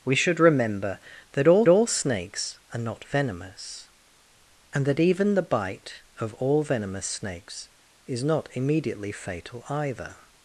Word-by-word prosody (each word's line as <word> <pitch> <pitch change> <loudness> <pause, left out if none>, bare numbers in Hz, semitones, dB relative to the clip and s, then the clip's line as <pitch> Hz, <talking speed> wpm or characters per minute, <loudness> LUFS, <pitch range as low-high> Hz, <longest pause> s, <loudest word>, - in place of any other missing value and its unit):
We 130 +1 +1
should 170 +4 +3
remember 110 - +3 0.3
that 140 +2 +1
all 185 +7 +8
all 210 +7 +8
snakes 120 - -2 0.2
are 120 - -5
not 110 -3 -8
venomous, 110 -11 -5 0.9
and 140 -1 0
that 140 +3 +1
even 200 +4 +3
the 185 - +3
bite 105 - -5 0.2
of 115 0 -6
all 140 +5 +1
venomous 100 -10 -4
snakes 90 -5 -8 0.4
is 125 -2 -5
not 155 0 0
immediately 125 -7 -2
fatal 100 +7 -11
either. 140 -4 -6
130 Hz, 140 wpm, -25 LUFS, 105-155 Hz, 0.9 s, all